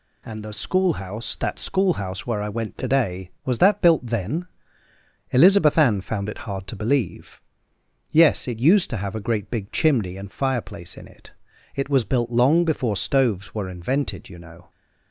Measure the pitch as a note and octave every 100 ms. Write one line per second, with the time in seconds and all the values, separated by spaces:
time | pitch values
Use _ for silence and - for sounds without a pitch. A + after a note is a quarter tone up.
0 | _ _ - G#2+ G#2+ - - F#3 F#3 A#2
1 | F#2+ G#2+ - - G#2+ - - - G3 G2+
2 | F#2+ F#2 - G#2+ G#2 G#2 A2+ - B2+ C3+
3 | G2+ F#2 F#2 - - B2+ F#3+ G3+ E3+ E3
4 | A#2+ A2 F#2 D#3+ F3 _ _ _ _ _
5 | _ _ _ B2+ F3 F#3+ D#3 - C3+ G2+
6 | - G#2 G2+ - - G2 F#2 G2 G#2+ C#3+
7 | F2 F2 - - _ _ _ _ _ _
8 | _ D3+ D#3+ - - A2+ C3 G3+ - G#2
9 | G2+ G#2 G2 A2 G2 A#2 G2 - D#3+ C3+
10 | F#2 F#2 G2 - C3+ B2+ - G2 F2 -
11 | F2+ - - - - _ _ - C3+ C#3
12 | G#2+ B2+ A#2 A#2 C3 E3 E3 D3 A#2+ G2+
13 | - C3+ B2+ F#2+ - A2 F#2+ F2+ F2 C#3
14 | C#3 E2+ - F2 E2+ E2+ - _ _ _
15 | _